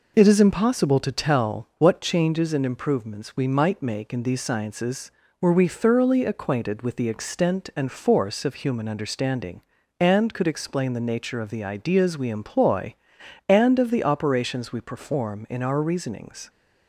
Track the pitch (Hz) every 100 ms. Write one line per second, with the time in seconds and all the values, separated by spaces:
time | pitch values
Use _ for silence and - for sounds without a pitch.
0 | _ - 202 208 202 175 233 254 156 135
1 | - - 151 143 110 104 - _ 160 -
2 | - 175 160 160 165 151 131 123 - 135
3 | 110 104 110 - 131 139 165 - 127 107
4 | 110 123 120 127 - 117 107 - 120 131
5 | - _ _ _ 180 175 180 - 226 240
6 | 254 262 - - - 123 107 110 123 -
7 | 117 110 - - 175 185 - - 131 -
8 | - 202 98 - 143 - 143 120 110 107
9 | 107 - 131 127 90 90 _ _ _ _
10 | 175 196 226 - 165 151 - 139 131 120
11 | 120 117 - 123 107 113 98 104 160 190
12 | 185 156 123 107 - - 214 95 - -
13 | _ _ - - - 196 247 254 240 233
14 | 143 147 151 127 120 127 117 120 - 120
15 | - 147 110 101 113 123 127 139 151 175
16 | 139 95 - - - _ _ _